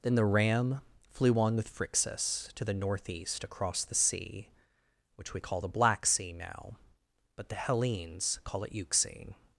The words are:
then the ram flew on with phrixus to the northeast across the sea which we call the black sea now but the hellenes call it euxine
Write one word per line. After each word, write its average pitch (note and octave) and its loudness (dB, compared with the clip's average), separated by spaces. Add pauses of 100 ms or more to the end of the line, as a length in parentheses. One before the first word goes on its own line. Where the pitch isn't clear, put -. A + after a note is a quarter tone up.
then B2 2
the A2+ 6
ram A2+ 4 (280)
flew B2 6
on A2 4
with A2 0
phrixus - -2
to - -6
the G#2 0
northeast G2 -4
across - -4
the - -8
sea F#2 0 (680)
which - -12
we F#2+ -4
call F2+ -4
the F#2+ -4
black A2 4
sea F2+ 0
now F2 -12 (580)
but - -12
the G#2+ -8
hellenes G#2 -2
call G2+ -4
it - -10
euxine - -2 (240)